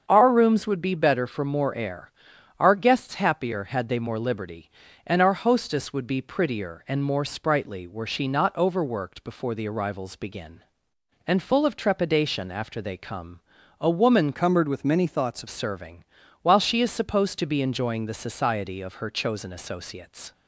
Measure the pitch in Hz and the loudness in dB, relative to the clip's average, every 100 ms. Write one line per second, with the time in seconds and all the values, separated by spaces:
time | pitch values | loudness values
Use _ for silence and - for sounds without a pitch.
0 | - 196 247 233 226 220 - 190 190 175 | 6 8 8 8 6 4 0 -2 -2 2
1 | 156 127 123 - 143 143 139 117 104 90 | 2 2 -2 -4 -2 0 -2 -2 -6 -8
2 | - _ - - _ _ 175 196 240 254 | -16 _ -20 -20 _ _ 4 6 4 4
3 | - - 185 151 120 104 98 131 117 120 | 0 -2 0 0 -4 -6 -2 -4 -2 -2
4 | 113 110 120 104 90 85 - _ - - | -2 -2 -2 -4 -6 -12 -18 _ -20 -20
5 | - 175 185 190 233 247 - 147 - 139 | -2 4 4 4 2 2 0 -4 -4 -8
6 | 120 131 - - 165 110 90 85 - 139 | -2 -4 -4 -2 0 -2 -6 -10 -6 -2
7 | 139 139 143 - 156 147 - 98 87 104 | 0 -2 -4 -4 0 0 0 -10 -10 -8
8 | 110 - 135 139 185 - 185 180 143 110 | -8 -4 -2 0 0 2 0 0 -4 -4
9 | 90 - - - 123 110 104 110 101 98 | -6 -12 -16 -8 -6 -4 -4 -4 -4 -6
10 | 95 - 104 98 80 85 _ _ _ _ | -12 -10 -10 -10 -14 -20 _ _ _ _
11 | _ _ - 180 - 269 294 - 208 185 | _ _ -2 -2 2 2 2 0 -2 0
12 | 170 156 151 - 92 92 110 120 98 92 | 2 2 0 -4 -6 -6 -8 -8 -8 -10
13 | - 98 85 87 _ _ _ _ 160 170 | -10 -10 -10 -18 _ _ _ _ -2 4
14 | 240 233 147 - 175 180 151 139 139 165 | 4 6 4 0 2 4 2 0 0 2
15 | 180 156 123 - 113 - 113 95 82 85 | 2 0 -4 -6 -14 -8 -6 -6 -12 -16
16 | _ _ _ _ 165 202 - 233 240 - | _ _ _ _ 4 4 4 0 0 -2
17 | - 208 196 - 151 147 131 123 123 113 | -2 0 0 -2 -2 0 0 0 -2 -2
18 | 110 107 120 - 127 110 95 95 92 - | -4 -6 -8 -2 0 0 -4 -8 -10 -8
19 | 110 - 123 104 98 90 - 92 - 92 | -8 -4 -4 -4 -8 -12 -10 -10 -10 -16
20 | - - - _ | -16 -16 -16 _